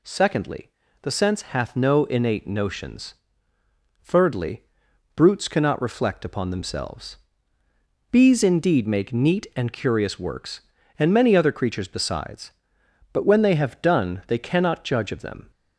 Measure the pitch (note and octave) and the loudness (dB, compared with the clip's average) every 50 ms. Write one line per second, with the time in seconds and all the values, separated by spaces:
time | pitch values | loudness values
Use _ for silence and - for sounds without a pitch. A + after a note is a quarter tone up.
0 | _ - - - F#3 G3+ - A#2 F2+ - E2 - - _ _ _ _ _ _ _ | _ -16 0 0 0 0 0 -4 -6 -6 -12 -14 -14 _ _ _ _ _ _ _
1 | - C#3+ C3 - G3+ G3+ G#3+ - - - - C3 A#2+ - - B2+ B2+ C3+ C#3+ D3 | -8 -8 -2 0 0 0 0 -2 -6 -6 -4 -4 -4 -2 -2 0 2 4 4 2
2 | D3 - B2+ A#2+ A#2+ A#2 A2 G2 - D2+ G2+ G#2+ G2+ G2 - - - C2 G#1+ - | 2 2 0 0 0 0 -2 -2 -4 -6 -4 -2 -2 -4 -4 -8 -12 -14 -14 -16
3 | - - - _ _ _ _ _ _ _ _ _ _ _ _ _ _ _ _ _ | -16 -18 -20 _ _ _ _ _ _ _ _ _ _ _ _ _ _ _ _ _
4 | _ - - F3 F#3 E3+ A#2+ F#2+ E2 D2+ G#2 - _ _ _ _ _ _ _ _ | _ 0 2 2 2 2 0 -4 -6 -6 -8 -10 _ _ _ _ _ _ _ _
5 | _ _ _ - D3+ F#3+ G3+ G3 - - - D#3+ D3+ D3 C3+ - B2+ A2+ - - | _ _ _ 4 6 6 6 4 -6 -4 -2 0 0 0 0 -2 -6 -8 -4 -2
6 | B2+ G#2 - - - F#2+ - G#2 F#2 F2+ F#2 F#2 F2+ - - D2 A#1+ G1+ - - | -4 -4 -4 -6 -12 -10 -6 -6 -4 -4 -4 -6 -8 -6 -8 -8 -8 -8 -12 -16
7 | - - - _ _ _ _ _ _ _ _ _ _ _ _ _ _ _ _ _ | -18 -18 -20 _ _ _ _ _ _ _ _ _ _ _ _ _ _ _ _ _
8 | _ _ - A#3+ C4 C4 B3+ A3+ G#3+ F#3 F3+ E3 - F#3 E3 C3 G#2 G#2+ G#2+ G2+ | _ _ 4 6 6 6 6 4 4 2 2 2 2 2 2 2 2 0 -2 -2
9 | G2+ - A#2 A#2+ C3+ D#3 F3+ G#3+ - - _ C3 A#2+ A2 - - - C3 A#2 A2 | -2 -2 -2 2 2 2 2 0 -4 -8 _ -6 -6 -6 -6 -4 -2 0 0 0
10 | G#2 F#2+ - - F2+ E2 B1+ C2 - - - - _ _ _ _ _ _ _ - | 0 -2 -4 -6 -8 -8 -8 -10 -12 -14 -16 -16 _ _ _ _ _ _ _ -2
11 | D3 E3 G3 A3+ C4 A#3+ G3+ F3 D#3 D3 - - C3 A#2 - - F#2+ - - - | 0 2 4 4 4 6 4 4 4 2 0 0 -4 -2 -2 -4 -10 -8 -6 -8
12 | - - F#2 D2+ - - - - - - _ _ _ _ _ _ _ _ _ _ | -4 -4 -4 -6 -6 -10 -14 -18 -20 -20 _ _ _ _ _ _ _ _ _ _
13 | _ _ _ B2+ - F#3+ G3+ A3 G#3+ G3+ F3+ D3 D3 C3+ - _ - E3+ F3 C3+ | _ _ _ 0 4 4 4 4 4 4 2 2 0 -2 -4 _ 0 2 2 2
14 | F#2+ F2+ F2 - - - A#2 A#2 - - - F3 F3+ F3 E3 - _ - C#3 A#2 | 0 -2 -6 -8 -4 -4 -4 -4 -2 -2 0 0 0 0 -2 -4 _ -4 -2 -2
15 | G#2+ - - D2+ - - - - - - _ _ _ _ _ | -2 -4 -8 -10 -10 -14 -14 -14 -20 -20 _ _ _ _ _